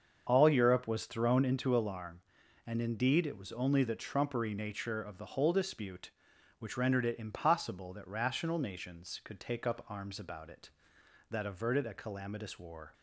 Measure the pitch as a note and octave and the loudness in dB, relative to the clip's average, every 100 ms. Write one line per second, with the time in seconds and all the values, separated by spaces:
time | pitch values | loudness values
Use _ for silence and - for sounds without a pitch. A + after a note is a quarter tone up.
0 | _ _ - B2+ D#3 C3+ A#2+ B2 A#2 A2 | _ _ 4 8 8 8 8 6 2 -4
1 | - A2+ A#2 B2+ C3+ C3+ C3+ B2 G#2+ F#2 | -2 0 4 4 4 2 4 2 2 -4
2 | F2 F2 _ _ _ _ - A#2 A#2 A2 | -8 -14 _ _ _ _ -4 -2 0 2
3 | B2+ D#3 D3+ A2 G2 A#2 C3+ C#3 A#2+ A2+ | 4 4 2 -8 -10 -2 2 4 2 -2
4 | - C#3+ C#3+ B2 A2+ G#2 G#2+ G2+ - A2 | -2 0 0 0 -2 -2 -4 -6 -4 -4
5 | G#2 F#2 G2+ - D3+ F3+ F#3 - G2+ F#2 | -6 -10 -8 0 2 2 -2 -6 -8 -8
6 | - _ _ _ _ _ A2 - B2+ B2+ | -14 _ _ _ _ _ -8 0 2 2
7 | A#2 A#2 A2 - D#3 E3 - F#2+ F#2 F#2+ | 0 -4 -8 0 2 2 0 -8 -8 -10
8 | F2+ G#2 B2 - E3 E3 A2+ F#2 F#2 E2+ | -8 -2 -2 -2 -2 -2 -2 -4 -10 -12
9 | E2+ - - G#2 - A#2+ A#2+ - - G#2 | -12 -12 -12 -14 -6 -2 -2 -4 -6 -8
10 | G2 F#2+ F2+ D#2+ D#2+ - - _ _ _ | -6 -8 -10 -10 -12 -16 -20 _ _ _
11 | - - _ A2 G2+ F#2+ A#2 C3 B2 G2 | -20 -20 _ -4 -4 -2 0 0 -2 -8
12 | A2 G2 G2+ G2+ G2+ - F2 E2 D#2 _ | -8 -8 -6 -6 -8 -10 -12 -12 -14 _